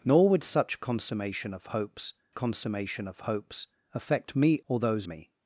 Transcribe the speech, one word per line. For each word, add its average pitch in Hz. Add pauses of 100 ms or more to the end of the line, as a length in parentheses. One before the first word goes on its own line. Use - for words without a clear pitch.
Nor 160
would 185
such -
consummation 107
of 92
hopes - (200)
consummation 104
of 92
hopes - (260)
affect -
me 147
or 123
those 110
me. 80 (140)